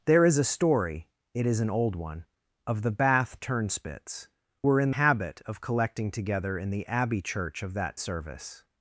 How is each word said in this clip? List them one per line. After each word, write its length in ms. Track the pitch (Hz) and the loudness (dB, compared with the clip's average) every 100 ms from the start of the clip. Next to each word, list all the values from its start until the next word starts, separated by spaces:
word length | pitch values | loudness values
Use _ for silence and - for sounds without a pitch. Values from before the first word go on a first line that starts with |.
There 200 | - 165 | 6 8
is 140 | 170 143 | 8 6
a 40 | |
story 680 | 139 - 170 131 87 78 - _ _ | 2 2 2 4 0 -6 -12 _ _
(it 100 | 120 | -2
is 140 | 120 113 | 0 2
an 100 | 110 | 0
old 260 | 104 117 | 0 0
one) 300 | 87 80 80 - _ _ _ | -2 -8 -10 -14 _ _ _
of 160 | - 110 | -6 -2
the 80 | 113 | -2
Bath 500 | 104 135 131 123 - | 2 4 4 2 -6
turnspits, 880 | - 123 107 - 80 67 - - - _ _ _ | -4 -2 -2 -4 -8 -14 -14 -16 -18 _ _ _
were 200 | 139 139 | 2 4
in 100 | 139 | 2
habit 460 | 131 147 120 85 - - | 2 2 2 -2 -8 -12
of 140 | 107 | -10
collecting 500 | - 117 113 - 107 | -4 -2 -2 -2 -4
together 480 | 113 101 98 95 95 | -4 -2 -2 -2 -4
in 100 | 98 | -4
the 160 | 101 | -4
abbey 380 | - 120 123 110 | -4 -2 0 -2
church 400 | - 101 85 - | -4 -6 -6 -6
of 100 | 95 | -8
that 260 | 98 85 - | -4 -6 -6
service. 720 | - 85 78 65 - - _ _ | -6 -6 -8 -12 -14 -18 _ _